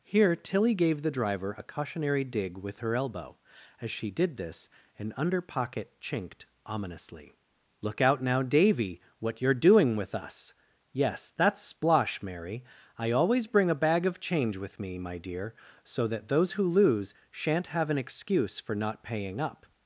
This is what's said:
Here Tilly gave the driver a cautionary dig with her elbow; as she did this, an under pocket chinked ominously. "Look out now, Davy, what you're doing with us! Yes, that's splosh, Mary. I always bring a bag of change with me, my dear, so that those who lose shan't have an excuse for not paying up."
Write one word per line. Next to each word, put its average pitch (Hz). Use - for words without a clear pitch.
Here 196
Tilly 208
gave 160
the 156
driver 101
a 104
cautionary 147
dig 101
with 98
her 113
elbow; 95
as 117
she 107
did 156
this, 85
an 107
under 180
pocket 120
chinked -
ominously. 87
"Look 107
out 131
now, 127
Davy, 131
what 113
you're 131
doing 151
with 104
us! -
Yes, 127
that's -
splosh, 151
Mary. 92
I 117
always 208
bring 196
a 165
bag 160
of 180
change 120
with 95
me, 92
my 90
dear, 90
so -
that 110
those 165
who 202
lose 170
shan't 165
have 160
an 151
excuse 127
for -
not 107
paying 101
up." -